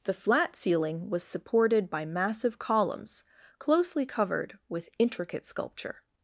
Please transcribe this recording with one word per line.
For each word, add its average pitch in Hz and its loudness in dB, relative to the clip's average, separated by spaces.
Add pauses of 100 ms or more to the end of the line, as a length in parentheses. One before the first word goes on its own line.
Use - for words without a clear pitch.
The 190 -2
flat - 2
ceiling 165 0
was 175 -2
supported 220 2
by 156 -4
massive 202 -2
columns, - 0 (360)
closely 311 2
covered 185 -2 (120)
with 170 -6
intricate - -2
sculpture. - -8 (200)